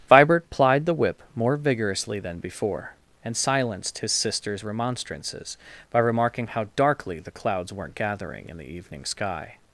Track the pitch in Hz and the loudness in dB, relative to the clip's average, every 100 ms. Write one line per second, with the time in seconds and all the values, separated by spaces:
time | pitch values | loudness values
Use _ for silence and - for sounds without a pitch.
0 | - 135 147 170 - - 135 139 160 160 | 10 10 10 4 0 4 4 6 2 2
1 | 104 - - 117 117 147 147 117 107 95 | 0 0 -10 -2 0 2 0 0 0 -2
2 | - 104 92 85 90 - 107 85 - - | -4 -6 -8 -8 -10 -4 -4 -4 -8 -18
3 | _ _ 117 113 - 135 123 98 - - | _ _ -8 -2 0 0 0 -4 -8 -8
4 | 110 - 113 - - 101 107 107 120 123 | -4 -2 -2 -4 -6 -6 -6 -4 -4 -4
5 | - 76 - - - - - - - 117 | -8 -10 -10 -12 -14 -16 -18 -20 0 2
6 | 117 117 120 - 113 113 107 - 139 139 | 4 2 0 -2 -6 -4 -4 2 2 2
7 | - 82 - - 117 95 90 98 80 - | -4 -10 -10 -6 -2 -2 -4 -8 -10 -6
8 | 107 101 87 - - 85 67 87 - 76 | -4 -4 -8 -12 -14 -14 -12 -14 -12 -12
9 | 67 - 101 82 - - _ | -10 -6 -6 -6 -10 -18 _